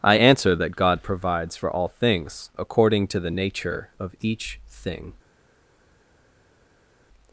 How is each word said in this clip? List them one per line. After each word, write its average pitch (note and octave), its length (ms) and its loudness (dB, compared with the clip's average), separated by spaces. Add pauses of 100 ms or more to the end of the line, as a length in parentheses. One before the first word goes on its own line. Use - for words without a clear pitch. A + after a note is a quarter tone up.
I G2+ 120 6
answer G#2+ 420 6
that, E2+ 220 -4
God F2+ 260 2
provides F2 540 -4
for F2+ 120 -6
all F2 200 -4
things F#2+ 680 -4
according G#2 520 2
to G2+ 120 -4
the E2+ 120 -6
nature F#2 580 -6 (100)
of F#2 200 -8
each - 400 -6 (100)
thing. - 440 -12 (2250)